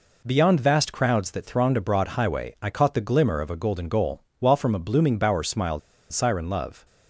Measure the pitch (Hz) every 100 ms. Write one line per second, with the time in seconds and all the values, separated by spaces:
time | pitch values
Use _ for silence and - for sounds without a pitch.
0 | _ _ 117 131 175 170 127 151 - -
1 | 123 117 92 95 - 123 127 123 92 101
2 | 92 - 107 69 60 - 104 - 143 127
3 | 104 135 131 76 78 85 110 90 85 110
4 | 80 67 _ _ 123 139 131 101 90 131
5 | 160 110 107 90 78 110 85 78 _ _
6 | _ - 123 95 80 95 67 - _ _